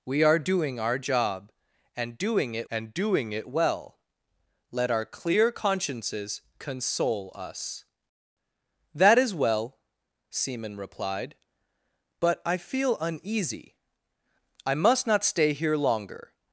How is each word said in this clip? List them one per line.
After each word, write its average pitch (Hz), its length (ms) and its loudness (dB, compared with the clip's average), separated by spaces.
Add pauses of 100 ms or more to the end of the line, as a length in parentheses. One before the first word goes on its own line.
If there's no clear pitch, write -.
We 143 180 2
are 156 160 6
doing 151 400 0
our 113 180 0
job 113 540 0 (440)
and 120 220 -6
doing 180 380 0
it 113 140 -6
and 110 240 -6
doing 165 400 0
it 107 140 -6
well. 123 500 -2 (760)
Let 123 200 0
our 113 140 0
clear 208 460 0
consciences 127 880 -4 (180)
console 120 760 -4
us." - 480 -12 (1120)
"That 196 240 8
is 240 160 0
well," 117 440 0 (520)
Seaman 113 460 -6
replied, 101 580 -6 (840)
"but 170 240 2
I 180 120 0
feel 262 440 -2
uneasy. 165 760 -4 (880)
I 135 100 0
must 208 300 2
not 214 200 2
stay 151 280 2
here 156 220 0
longer. 117 600 -2 (180)